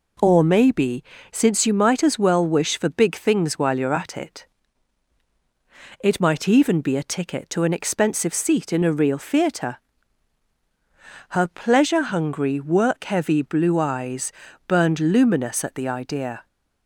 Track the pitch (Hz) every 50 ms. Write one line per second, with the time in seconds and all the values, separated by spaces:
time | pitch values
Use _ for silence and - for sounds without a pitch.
0 | _ _ _ - 208 190 180 170 156 160 180 208 247 262 247 - 135 127 123 131
1 | _ - - - - _ - - - 226 208 - - 220 208 202 208 226 254 247
2 | - 302 - - 202 185 180 175 175 165 160 147 151 - - - - 156 - -
3 | 226 196 - - - 220 220 202 170 151 - - 147 135 131 127 131 131 143 170
4 | 180 - - 127 143 - _ - - _ _ _ _ _ _ _ _ _ _ _
5 | _ _ _ _ _ _ _ _ _ _ _ _ _ _ _ - - - - _
6 | - 202 196 - 185 160 156 - - 185 214 262 285 - 196 160 - 143 131 139
7 | 147 - - - 175 - - 131 - _ - 170 165 165 175 - - - - -
8 | 208 214 - - - 165 - - - - 320 247 - - 170 165 175 165 156 147
9 | 151 143 139 139 - - - 294 349 320 - - - 123 120 _ _ _ _ _
10 | _ _ _ _ _ _ _ _ _ _ _ _ _ _ _ _ _ _ _ _
11 | - - - - - _ - 185 180 175 _ - - 233 240 262 302 - 330 330
12 | 294 240 202 170 156 151 139 147 143 135 139 143 139 151 165 196 220 247 - _
13 | - - 208 180 160 - 156 151 139 _ - 151 165 175 170 165 156 143 131 127
14 | 127 127 127 131 - - _ - - - - _ _ - 185 175 170 165 160 151
15 | 156 160 185 240 269 240 185 143 123 120 - - - - _ - 127 131 127 127
16 | 127 - 147 143 131 123 117 110 _ _ _ _ _ _ _ _ _